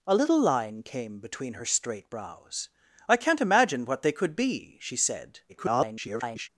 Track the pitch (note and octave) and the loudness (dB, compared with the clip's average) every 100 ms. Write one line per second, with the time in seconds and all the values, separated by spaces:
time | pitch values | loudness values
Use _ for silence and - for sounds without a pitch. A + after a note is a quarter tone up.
0 | - G3+ D4+ D#4+ G#3+ B2+ A2 G#2+ - C3 | 4 4 6 6 6 4 0 -10 -8 -8
1 | A2 G#2 A2+ - C3 A#2+ A#2+ - A#2+ G#2 | -8 -10 -12 -10 -8 -8 -2 -2 -2 -10
2 | _ A2 G2+ E2 - - - _ _ _ | _ -12 -12 -14 -12 -12 -12 _ _ _
3 | - A#3+ D#4 E4 G#3 G#3 A#3 C3 A#2+ C3 | 2 2 4 2 4 6 6 0 -2 0
4 | D3+ D3 F3 D#3 C4 D3 D#2+ _ - B2 | 0 0 -4 0 -2 -2 -8 _ -10 -2
5 | - F#2+ - - _ - - B2 A2 A2+ | -2 -2 -10 -20 _ -6 0 2 0 -4
6 | - G#2+ B2 A2+ - | -8 -6 -6 -8 -14